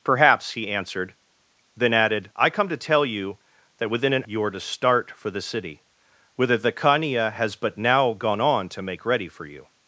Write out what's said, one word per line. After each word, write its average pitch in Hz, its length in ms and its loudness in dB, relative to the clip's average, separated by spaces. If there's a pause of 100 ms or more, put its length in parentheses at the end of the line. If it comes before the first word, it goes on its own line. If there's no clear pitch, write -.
"Perhaps," 131 500 4
he 113 140 -8
answered, 95 460 -6 (640)
then 117 180 2
added, 107 420 2
"I 131 140 2
come 196 200 -2
to 160 80 -6
tell 147 280 2
you 98 320 -6 (420)
that 117 100 -2
within 120 240 0
an 131 140 0
you 107 160 -4
are 104 80 0
to 92 100 -10
start 123 500 0
for - 200 -8
the 95 100 -6
city, 90 420 -8 (520)
whither 123 220 2
the 110 160 0
Khania 143 600 2
has 110 220 -2
but - 220 -6
now 123 360 2
gone 104 280 -2
on 120 300 0
to 98 120 -10
make 92 220 -8
ready 110 240 -2
for 80 180 -16
you." 71 220 -18 (200)